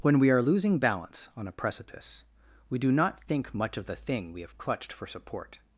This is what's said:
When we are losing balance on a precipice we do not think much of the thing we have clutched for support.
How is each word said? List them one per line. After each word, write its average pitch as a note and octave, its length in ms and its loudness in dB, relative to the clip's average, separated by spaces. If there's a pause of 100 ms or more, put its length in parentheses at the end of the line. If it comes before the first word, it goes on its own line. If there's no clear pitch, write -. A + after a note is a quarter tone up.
When C#3+ 160 6
we C3+ 140 8
are B2+ 100 6
losing F#3 380 4
balance G#2 580 -2
on G#2 100 -8
a F#2 40 -8
precipice - 720 -8 (480)
we B2+ 80 -2
do C3 120 2
not D#3 340 0
think C#3+ 280 -4
much A2 240 -2
of F#2+ 80 -8
the F#2+ 100 -8
thing F#2+ 380 -6
we F2 80 -12
have - 160 -16
clutched - 380 -6
for - 140 -12
support. - 520 -12 (200)